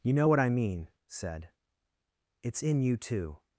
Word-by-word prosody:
"You 125 - +1
know 150 +2 +5
what 155 -2 +7
I 130 -2 +4
mean," 100 -9 -1 0.2
said. 80 +1 -9 0.9
"It's 120 -1 -5
in 150 -3 +2
you 125 -1 +2
too." 90 - -6
120 Hz, 165 wpm, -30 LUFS, 85-135 Hz, 0.9 s, what